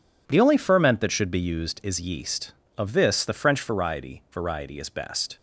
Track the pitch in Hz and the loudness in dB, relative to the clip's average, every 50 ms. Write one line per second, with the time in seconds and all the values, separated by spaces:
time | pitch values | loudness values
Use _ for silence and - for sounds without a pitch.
0 | _ _ _ _ _ - 135 180 240 285 302 262 - - 190 185 160 135 117 104 | _ _ _ _ _ 2 4 6 6 6 4 4 4 4 4 6 6 4 4 4
1 | - 95 - - 107 90 90 90 90 87 82 82 82 82 - - - 101 92 90 | 0 -2 0 -2 -2 0 0 0 0 0 -2 -2 -2 -4 -6 -6 -6 -4 -4 -4
2 | 87 90 87 67 64 - - - - - _ _ _ _ _ - 107 101 120 185 | -4 -6 -6 -6 -6 -6 -6 -6 -8 -10 _ _ _ _ _ -6 -6 -2 2 2
3 | 180 110 95 - - - 107 - - 147 143 - - - 113 98 87 82 80 71 | 4 4 2 0 -2 -4 -6 0 2 2 2 2 -2 -4 -2 -2 -2 -2 -4 -6
4 | 65 65 67 - _ _ _ 87 85 85 82 76 71 67 71 71 69 - _ - | -8 -12 -16 -16 _ _ _ -6 -4 -4 -4 -6 -8 -10 -12 -12 -12 -8 _ -8
5 | - - - - - - - _ | -8 -6 -6 -6 -6 -6 -8 _